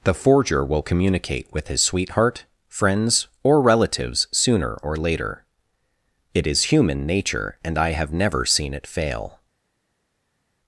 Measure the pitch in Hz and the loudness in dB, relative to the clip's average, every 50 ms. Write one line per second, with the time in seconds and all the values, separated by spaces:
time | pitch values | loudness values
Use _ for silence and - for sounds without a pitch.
0 | _ 98 92 - - 135 139 139 131 - 78 69 69 67 76 76 - - 92 87 | _ 0 -2 2 4 4 4 4 4 2 0 -2 0 0 -2 -2 0 0 0 2
1 | 92 98 95 85 - - 69 62 - _ - 78 - - - 123 - - - 90 | 2 2 0 -2 -2 -4 -8 -8 -8 _ -10 -10 -8 -4 -2 -2 0 0 0 -2
2 | 92 - - 107 113 123 123 - - _ _ _ _ _ - - 107 98 95 104 | -4 -2 0 2 2 2 0 -4 -20 _ _ _ _ _ -6 0 0 0 2 2
3 | 110 117 117 - - _ _ _ _ 131 147 151 131 117 113 113 107 - - - | 0 0 0 -2 -2 _ _ _ _ 4 4 6 6 6 6 4 4 2 0 -4
4 | 127 - 60 - - _ - - - 131 120 98 71 58 52 - - 73 78 78 | -6 -4 -2 -4 -4 _ -2 0 2 2 2 2 0 -2 -6 -8 -8 -6 -4 -2
5 | 80 85 80 - - - - - _ _ _ _ _ _ _ _ _ _ _ _ | -2 -2 -2 -2 -4 -8 -10 -12 _ _ _ _ _ _ _ _ _ _ _ _
6 | _ _ _ _ _ _ _ 87 80 76 73 - - - 151 156 123 82 69 69 | _ _ _ _ _ _ _ -2 0 0 0 0 2 4 4 4 4 4 0 -2
7 | 69 76 90 98 98 - - 57 50 50 - _ - 82 80 78 80 82 78 80 | -2 0 -2 -2 -2 -2 -6 -6 -6 -8 -10 _ -8 -4 -2 0 0 0 0 -2
8 | 80 71 78 85 98 104 78 64 62 - - - 76 69 69 71 - - - 87 | -4 -4 -2 -2 0 0 0 -2 0 0 0 0 0 -4 -6 -10 -12 -8 -6 -4
9 | 78 71 62 55 50 50 - _ _ _ _ _ _ _ _ _ _ _ _ _ | -4 -4 -4 -6 -8 -12 -14 _ _ _ _ _ _ _ _ _ _ _ _ _
10 | _ _ _ _ _ _ _ _ _ _ _ _ _ | _ _ _ _ _ _ _ _ _ _ _ _ _